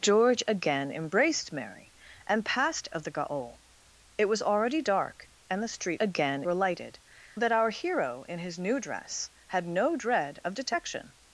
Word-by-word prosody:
George 230 +4 +6
again 155 -10 +1
embraced 210 - +2
Mary, - - -10 0.3
and 210 +3 +2
passed 275 +9 +1
of 165 -1 -6
the - - -7
gaol. 145 -5 -5 0.6
It 210 - +5
was 220 +1 +2
already 225 +9 +2
dark 200 -9 0 0.2
and 185 +4 -2
the 230 - -3
street 180 -3 -3
again 150 -10 +1
were 175 - +2
lighted, 185 -1 -1 0.4
that 235 +1 +2
our 225 0 +5
hero 215 - -2
in 175 0 -7
his 175 0 -7
new 225 +10 0
dress - - -5 0.2
had 180 -2 -1
no 270 - +1
dread 185 - 0
of 175 - -2
detection. 305 - -3
205 Hz, 165 wpm, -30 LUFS, 170-235 Hz, 0.6 s, George